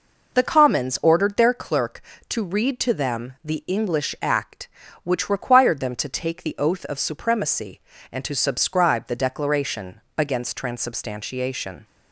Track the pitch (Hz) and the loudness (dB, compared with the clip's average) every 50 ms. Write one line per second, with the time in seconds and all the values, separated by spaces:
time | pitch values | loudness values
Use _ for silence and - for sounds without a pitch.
0 | _ _ _ _ _ _ _ 285 - - - 311 302 277 190 139 127 131 - - | _ _ _ _ _ _ _ 0 0 4 6 6 6 6 6 2 0 -2 -4 2
1 | - 165 160 175 196 202 202 - 233 240 240 - - - 165 139 120 117 _ - | 4 4 6 6 4 2 4 4 4 4 4 0 -4 0 0 0 0 0 _ -14
2 | - - - - _ _ - 233 208 170 175 208 226 269 254 _ - 254 202 147 | -20 -20 -20 -20 _ _ -4 -4 -4 -2 -2 0 0 0 -2 _ 0 0 0 2
3 | 139 127 120 113 117 127 131 _ - 151 160 151 _ - 185 208 220 190 165 151 | 0 0 0 -2 -6 -10 -12 _ -6 -4 -4 -4 _ -2 -2 0 0 0 0 0
4 | 143 - - - - 151 123 107 104 _ - _ - _ _ - - - - - | -2 -4 -6 -4 -2 0 0 0 -2 _ -16 _ -18 _ _ -20 -20 -20 -20 -12
5 | _ 175 180 - - - 202 190 - - 254 254 269 220 160 139 139 127 123 - | _ -2 -2 -2 0 -2 -4 -4 4 6 6 8 8 6 2 0 -2 -4 -4 -6
6 | - - - - - 165 165 - - 151 - - - 156 190 - - - 143 - | -6 -8 -8 -4 -4 -4 -6 -4 -6 -8 -4 0 0 0 0 -2 -6 -8 -6 -6
7 | - - 151 - - 233 233 226 - - - - 107 98 92 _ _ _ - - | -4 -6 -6 -4 -2 -2 0 0 0 -2 -2 -4 -6 -8 -12 _ _ _ -20 -20
8 | - - - 131 131 - 143 - - 147 131 - - - - 180 180 160 127 117 | -20 -8 -8 -8 -6 -4 -4 -2 -2 -2 -2 -2 -4 0 2 2 4 4 2 0
9 | 117 - 123 123 131 131 - - 147 143 147 147 139 - - 110 95 92 92 - | -2 -4 -2 0 0 -2 0 -2 -2 0 0 0 0 -4 -6 -8 -8 -10 -12 -16
10 | _ _ _ - 151 139 135 120 123 - - - - 123 120 - - 120 117 - | _ _ _ -2 -2 0 -2 -4 -4 -6 -8 -6 -6 -6 -6 -6 -8 -8 -8 -8
11 | - 117 104 107 110 - 135 127 127 131 127 - - 98 90 76 107 _ _ _ | -8 -8 -8 -8 -8 -8 -6 -4 -4 -4 -4 -6 -8 -10 -10 -12 -18 _ _ _
12 | _ _ | _ _